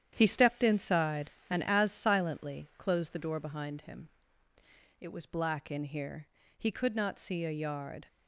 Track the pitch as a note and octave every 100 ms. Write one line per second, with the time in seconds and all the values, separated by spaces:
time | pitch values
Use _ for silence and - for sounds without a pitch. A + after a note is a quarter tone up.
0 | _ - A3 - B3 - A#3 G#3+ - E3+
1 | D#3 D3+ D3 - _ F3+ - G3+ G#3 -
2 | A3 G3+ E3+ - D3 C#3 D3 - - F3
3 | E3 E3 D#3+ D#3 D3 D3+ D3 D3 - -
4 | D#3+ _ _ _ _ _ _ - _ _
5 | - F3 - E3+ D#3+ D3+ - D3 C#3+ D3
6 | C#3+ D3 D3+ _ _ _ A3+ - B3+ A3
7 | G3+ - - F3 E3 D3+ D3+ D3 C#3 -
8 | - _